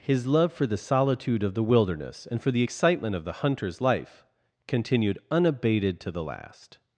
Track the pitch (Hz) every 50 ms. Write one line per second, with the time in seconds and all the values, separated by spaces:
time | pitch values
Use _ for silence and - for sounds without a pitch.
0 | - - 135 127 120 127 143 156 170 170 - - 143 113 107 - - - 139 131
1 | 135 139 131 123 - 131 117 107 101 101 95 113 113 107 123 117 107 92 85 76
2 | 69 64 - - - - 120 117 - 139 123 120 120 - - - - 170 180 -
3 | - 110 98 87 78 87 85 - - 143 139 - - 92 85 - 123 131 117 85
4 | 62 - - - _ _ _ _ _ _ _ _ _ - - 120 113 - 135 120
5 | 110 101 98 - _ _ 151 170 175 170 147 117 - 113 110 107 98 98 90 -
6 | - 101 82 87 80 73 62 50 - - - - - _ - _ _ _ _